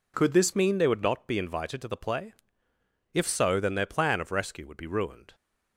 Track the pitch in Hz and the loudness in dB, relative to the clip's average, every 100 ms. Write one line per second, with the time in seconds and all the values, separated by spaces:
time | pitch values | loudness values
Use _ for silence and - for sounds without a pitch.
0 | _ - 151 165 185 196 190 196 156 107 | _ 0 4 4 2 2 0 4 2 4
1 | 101 123 - 110 90 82 80 135 120 104 | 0 -2 -2 -4 -2 -4 -6 -8 -8 -6
2 | - 123 208 _ _ _ _ _ _ _ | -4 -4 -6 _ _ _ _ _ _ _
3 | _ 165 - - 104 98 98 98 101 - | _ -4 -2 0 2 2 0 -2 -2 -2
4 | 156 104 82 95 95 - 69 - 82 104 | 0 0 0 -2 -4 -12 -16 -12 -6 -4
5 | 87 60 57 _ _ _ _ | -4 -8 -20 _ _ _ _